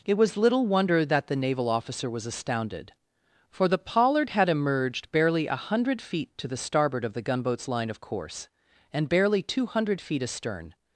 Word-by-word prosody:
It 200 - +3
was 220 -1 +3
little 240 +4 +4
wonder 190 -5 +3
that 145 -1 +1
the 140 - -2
Naval 130 -2 -1
officer 115 +3 -2
was 115 -1 -6
astounded. 115 -2 -5 0.6
For 190 - +2
the 190 +1 +3
"Pollard" 260 +10 +3
had 190 -3 +4
emerged 140 -5 0
barely 160 0 +3
a 140 - -2
hundred 235 - -1
feet 165 -6 -6
to 140 - -5
the 130 -1 -6
starboard 135 -2 0
of 115 - -5
the 120 - -6
gunboat's 125 0 -2
line 120 -3 -2
of 110 - -9
course, - - -8 0.4
and 150 +1 -2
barely 195 +2 +4
two 255 +5 -1
hundred 215 -4 -1
feet 145 -5 -3
astern. 95 -9 -7
150 Hz, 185 wpm, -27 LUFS, 125-200 Hz, 0.6 s, little